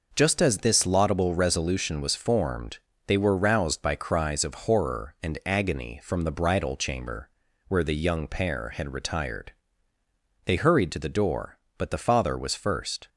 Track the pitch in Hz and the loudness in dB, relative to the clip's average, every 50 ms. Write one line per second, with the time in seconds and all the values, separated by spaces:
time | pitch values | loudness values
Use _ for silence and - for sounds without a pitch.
0 | _ _ - - 139 156 - - 180 139 104 - - 117 107 - - 90 92 95 | _ _ 2 2 4 4 4 4 4 2 2 2 2 2 4 4 2 4 4 4
1 | 101 101 101 92 92 90 85 85 90 90 85 87 80 85 92 92 - - 80 73 | 4 4 4 2 2 0 2 2 2 2 2 0 0 0 0 0 -2 -4 -4 -4
2 | 71 69 - - - - 117 110 85 67 60 58 58 55 - - _ _ _ _ | -2 -4 -4 -2 0 0 2 2 2 -2 -4 -6 -8 -12 -14 -16 _ _ _ _
3 | _ - 101 101 101 104 98 92 95 104 113 113 90 78 76 - - 78 73 - | _ 0 2 4 4 4 4 4 4 2 2 2 2 0 -2 -2 -2 -2 -2 -2
4 | - - 92 82 78 76 76 - - 76 - - - - 113 104 80 65 62 55 | -2 -2 0 0 0 0 -2 -2 -4 -6 -6 -6 0 2 2 2 2 0 -4 -6
5 | 53 - _ _ - 82 76 - _ 90 95 101 101 92 78 67 60 58 60 71 | -8 -12 _ _ -6 -6 -6 -6 _ -2 -2 0 0 0 -2 -4 -6 -10 -12 -14
6 | - - 95 90 82 80 71 - 85 85 92 98 76 65 67 - - - 69 64 | -6 -4 -2 0 0 -2 -2 0 0 2 2 2 0 -2 -4 -4 -4 -6 -4 -6
7 | 62 60 58 53 - _ _ _ _ _ _ _ _ _ 95 90 80 76 78 76 | -6 -8 -10 -10 -12 _ _ _ _ _ _ _ _ _ 0 2 2 2 0 0
8 | 80 87 85 80 76 - - - 92 87 71 60 57 - - - 78 69 67 67 | 0 0 0 0 -4 -6 -4 -4 -2 -2 -2 -4 -6 -8 -8 -8 -8 -6 -8 -8
9 | - - - 80 73 64 53 50 - - _ _ _ _ _ _ _ _ _ _ | -6 -4 -4 -4 -4 -4 -8 -10 -12 -16 _ _ _ _ _ _ _ _ _ _
10 | _ _ _ _ _ _ _ _ _ - 92 87 - 156 175 139 95 76 - 78 | _ _ _ _ _ _ _ _ _ 0 0 4 4 4 4 4 2 0 -2 -6
11 | - 76 71 104 104 90 69 58 - - - _ _ _ _ _ 92 - - - | -6 -2 0 0 0 0 0 -2 -6 -10 -16 _ _ _ _ _ -4 -4 -4 -2
12 | - - 120 120 101 76 65 64 65 67 - - - 107 85 58 - - - - | 2 2 4 4 2 0 -2 -4 -4 -6 -6 -4 -2 -2 -2 -2 -4 -6 -8 -10
13 | - _ _ | -12 _ _